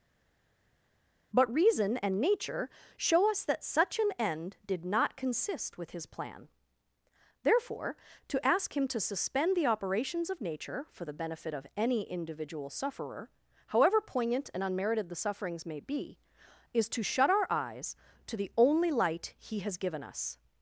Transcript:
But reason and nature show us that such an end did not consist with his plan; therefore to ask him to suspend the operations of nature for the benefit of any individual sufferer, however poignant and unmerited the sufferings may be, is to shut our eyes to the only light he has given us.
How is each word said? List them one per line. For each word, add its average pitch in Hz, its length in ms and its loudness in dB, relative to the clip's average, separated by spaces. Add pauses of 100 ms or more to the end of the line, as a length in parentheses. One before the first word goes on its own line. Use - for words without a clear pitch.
(1300)
But 240 200 4
reason 269 460 4
and 190 220 0
nature 269 480 0 (280)
show 381 340 4
us - 140 -4
that - 200 -2
such - 340 0
an 427 100 2 (100)
end 170 380 -2 (100)
did 175 180 -4
not 214 320 0
consist - 640 -4
with 170 140 -8
his 170 120 -8
plan; 110 440 -10 (960)
therefore 269 540 2 (320)
to - 180 0
ask 302 300 2
him 277 120 2
to 220 120 -2
suspend 320 560 0
the 330 80 2
operations 233 640 0
of 370 140 -6
nature 170 480 -6
for 175 160 -8
the 151 120 -10
benefit 160 360 -4
of 135 200 -8
any 226 280 0
individual 156 640 -6
sufferer, 151 640 -6 (380)
however 359 300 6
poignant 247 540 -2
and 190 100 -4
unmerited 190 460 -2
the 170 60 -8
sufferings 185 500 -6
may 156 160 -6
be, 262 380 -6 (560)
is 226 160 2
to 226 120 -4
shut 277 280 4
our 415 180 4
eyes 131 480 -4 (300)
to 220 100 -6
the 196 220 -4
only 311 320 6
light 175 480 0
he 214 220 -6
has 185 180 -4
given 160 240 -2
us. - 340 -8 (240)